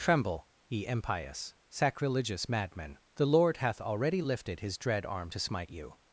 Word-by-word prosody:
"Tremble, 125 - +3 0.2
ye 105 -4 -3
impious, 120 -3 -3 0.2
sacrilegious 130 - +1
madmen! 95 - -3 0.2
The 145 - +5
Lord 160 +2 +7
hath 125 -4 0
already 145 - +1
lifted 120 - -3
his 100 -3 -4
dread 110 -6 0
arm 90 -3 -5
to 85 - -7
smite - - -2
you!" - - -12
115 Hz, 155 wpm, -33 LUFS, 100-140 Hz, 0.2 s, Lord